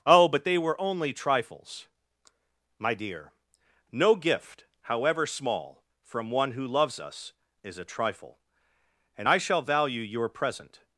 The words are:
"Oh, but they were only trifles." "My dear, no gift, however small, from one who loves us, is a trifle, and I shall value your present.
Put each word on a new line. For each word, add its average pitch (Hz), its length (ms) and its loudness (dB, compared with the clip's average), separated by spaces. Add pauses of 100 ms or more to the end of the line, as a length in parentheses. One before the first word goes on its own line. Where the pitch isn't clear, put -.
"Oh, 175 220 10
but 147 160 0
they 180 140 0
were 160 240 0
only 180 320 -2
trifles." - 760 -4 (920)
"My 113 160 0
dear, 92 380 -10 (580)
no 185 240 4
gift, 156 500 -2 (180)
however 147 440 0
small, 92 560 -6 (180)
from 113 300 -6
one 131 220 0
who 131 120 -6
loves 131 340 0
us, - 340 -14 (280)
is 92 160 -12
a 90 80 -10
trifle, 95 540 -6 (760)
and 104 140 -2
I 175 120 4
shall 175 220 0
value 139 400 0
your 113 280 -4
present. - 500 -6 (180)